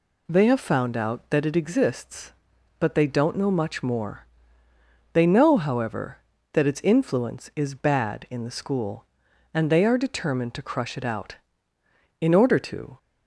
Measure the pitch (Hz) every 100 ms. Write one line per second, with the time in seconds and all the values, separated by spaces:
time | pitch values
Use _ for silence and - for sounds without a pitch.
0 | _ _ - 175 220 262 - 143 123 117
1 | 110 120 _ 147 151 170 156 214 151 -
2 | - - - _ _ _ _ _ 165 156
3 | 147 143 147 - 202 180 156 - 127 120
4 | 104 101 _ _ _ _ _ _ _ _
5 | _ 165 170 202 320 269 151 120 110 107
6 | 101 - _ _ _ - 143 139 185 247
7 | 254 127 120 127 - - 143 135 147 139
8 | 110 110 - 123 117 - - 135 101 110
9 | _ _ _ _ _ 160 156 160 208 247
10 | 262 - 156 127 120 - - - 117 -
11 | 123 107 - - _ _ _ _ _ _
12 | _ _ 165 175 247 156 - - - 127
13 | _ _